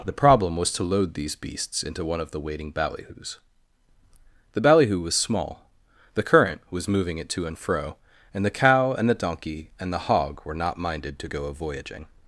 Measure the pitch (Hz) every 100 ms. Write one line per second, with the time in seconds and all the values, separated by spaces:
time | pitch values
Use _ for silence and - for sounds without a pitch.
0 | - - 143 131 92 82 87 - 90 98
1 | 92 80 76 - - - - - 76 78
2 | 82 82 80 76 76 76 78 78 76 -
3 | - - - - _ _ _ _ _ _
4 | _ - - _ _ - 131 160 123 95
5 | 85 - - 107 - - _ _ _ _
6 | _ - - 160 98 85 _ 90 87 98
7 | 87 80 80 - 82 78 - 85 73 -
8 | _ _ _ 101 101 - 135 131 131 127
9 | 117 113 92 82 80 78 80 - 92 87
10 | - 104 71 73 - 78 85 85 85 80
11 | 71 71 76 73 71 71 80 69 - -
12 | 78 _